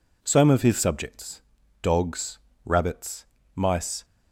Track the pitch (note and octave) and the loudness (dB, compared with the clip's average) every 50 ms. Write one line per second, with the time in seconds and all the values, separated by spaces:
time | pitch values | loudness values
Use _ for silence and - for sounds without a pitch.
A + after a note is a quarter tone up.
0 | _ _ _ _ _ - - D3+ D3 D3 C#3 A#2+ B2 A#2+ A2 - - F#2 D#2 D2 | _ _ _ _ _ 2 4 6 6 6 6 6 4 2 2 2 -2 -2 -2 -4
1 | - - _ - - - - - _ _ _ _ _ _ _ _ - F#2 E2+ F2 | -10 -14 _ -18 -20 -20 -20 -20 _ _ _ _ _ _ _ _ -2 0 0 0
2 | F#2 E2+ D#2+ - - - - _ _ _ _ _ _ - E2+ F2 E2+ F2 - _ | 0 -2 -6 -10 -12 -12 -14 _ _ _ _ _ _ 0 0 0 0 -2 -6 _
3 | - - - - _ _ _ _ _ _ _ F#2 F#2+ F#2+ F2+ E2+ - - - - | -14 -16 -16 -18 _ _ _ _ _ _ _ -4 -2 -2 -2 -2 -4 -8 -12 -14
4 | _ _ _ _ _ _ | _ _ _ _ _ _